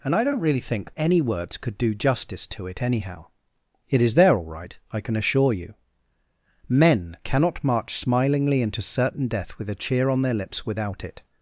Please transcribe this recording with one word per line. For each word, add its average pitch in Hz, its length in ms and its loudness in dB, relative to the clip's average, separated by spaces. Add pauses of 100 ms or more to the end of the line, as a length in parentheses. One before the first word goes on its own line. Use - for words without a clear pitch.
And 151 120 0
I 220 80 0
don't 277 160 -2
really 151 200 2
think 107 360 -6
any 165 260 2
words 95 340 -2
could - 220 -8
do 113 160 2
justice 113 540 -2
to - 180 -8
it, 92 160 -8
anyhow. 98 440 -4 (640)
It 127 140 4
is 117 140 4
there, 170 200 8
all 85 80 -4
right, 82 340 -12 (140)
I 110 80 -2
can 110 160 -4
assure 135 360 2
you. 87 220 -6 (920)
Men 123 560 4
cannot 156 400 0
march 120 300 0
smilingly 139 680 2
into 110 220 -2
certain 127 460 -2
death 107 300 -6
with 104 120 -6
a 101 40 -4
cheer 131 360 -2
on 131 120 0
their 127 120 0
lips - 320 -4
without 104 380 -6
it. - 180 -14 (200)